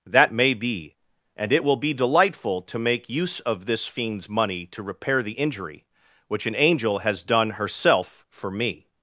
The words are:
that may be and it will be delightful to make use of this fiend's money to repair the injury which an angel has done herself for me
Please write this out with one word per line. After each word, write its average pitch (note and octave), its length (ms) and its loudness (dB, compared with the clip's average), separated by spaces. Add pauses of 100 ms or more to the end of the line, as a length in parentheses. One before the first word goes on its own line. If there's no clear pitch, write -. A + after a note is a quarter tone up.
that A#2+ 260 6
may B2 220 2
be G#2 400 -6 (400)
and G#2+ 160 -2
it D#3 120 4
will C#3+ 140 2
be C#3+ 180 -2
delightful B2+ 680 2
to - 180 -8
make A#2+ 300 0
use E3 320 -4
of G2+ 240 -2
this A2+ 200 0
fiend's G#2+ 440 -6
money G2+ 380 -2
to - 140 -12
repair B2 400 -2
the G#2+ 120 -6
injury G2+ 500 -6 (460)
which G#2+ 180 -2
an A2 80 -4
angel A#2 440 2
has G#2 220 -2
done A2+ 380 0
herself G2+ 680 0
for - 200 -10
me G#2 380 -6 (160)